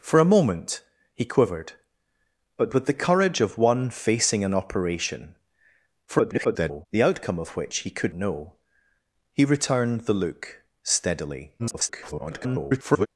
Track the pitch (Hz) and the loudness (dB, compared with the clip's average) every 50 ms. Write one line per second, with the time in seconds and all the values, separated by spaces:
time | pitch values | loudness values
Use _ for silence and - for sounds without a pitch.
0 | - - - 160 160 175 214 208 160 110 87 82 85 - - - _ _ _ _ | -2 4 4 6 6 8 6 6 6 4 0 -2 -6 -10 -10 -10 _ _ _ _
1 | _ _ _ - 123 - - - 123 101 90 80 82 - - _ _ _ _ _ | _ _ _ -8 -6 0 4 4 4 4 2 -8 -10 -14 -18 _ _ _ _ _
2 | _ _ _ _ _ _ _ _ _ _ _ - 120 110 - 131 131 - 139 - | _ _ _ _ _ _ _ _ _ _ _ -2 -2 0 0 0 0 0 -2 -2
3 | - - 180 185 196 185 165 - 117 95 - - 113 117 120 127 127 123 - - | 2 2 4 4 2 2 2 0 0 0 2 2 4 4 4 2 -2 -4 -6 -2
4 | - 113 110 117 - - - 104 98 95 98 95 92 - - 101 90 85 85 82 | 0 0 2 2 2 0 0 0 0 0 0 -2 -2 -2 -4 -2 0 0 -2 -2
5 | - - - 60 67 76 - _ _ _ _ _ _ _ _ _ _ _ _ _ | -4 -6 -6 -8 -12 -18 -20 _ _ _ _ _ _ _ _ _ _ _ _ _
6 | _ _ - - 117 - - - - 123 - - 82 78 71 73 - _ - 107 | _ _ 0 0 2 2 0 0 0 0 0 0 -2 -2 -2 -8 -12 _ 0 2
7 | 120 175 185 - - - 95 82 82 - - - 76 - - - - - - - | 2 2 2 -2 -4 -6 -4 -4 -6 -6 -6 -8 -8 -6 -6 -8 -8 -6 -6 -4
8 | - 104 82 87 98 101 80 73 76 80 _ _ _ _ _ _ _ _ _ _ | -4 -4 -4 -4 -4 -4 -4 -6 -10 -14 _ _ _ _ _ _ _ _ _ _
9 | _ _ _ _ _ _ _ - 139 139 147 143 - - 135 123 120 120 120 113 | _ _ _ _ _ _ _ 2 4 4 4 0 2 0 2 2 2 0 -2 -2
10 | 113 - 104 98 92 82 - - - - - - _ _ _ _ _ - - - | 0 0 0 2 0 -2 -4 -8 -16 -18 -18 -20 _ _ _ _ _ -2 -2 0
11 | - 92 85 73 80 71 71 65 71 - _ _ 117 113 - - - - - - | 0 -2 -2 -2 -4 -8 -8 -10 -12 -16 _ _ -6 -6 -4 -4 -6 -6 -6 -12
12 | - - - 147 - 165 156 - - 127 127 - 143 143 135 131 - - 147 - | -12 -10 -10 -8 -8 -10 -10 -6 -4 -2 -2 -2 0 0 -2 -2 0 -2 0 0
13 | 202 - _ | 0 -2 _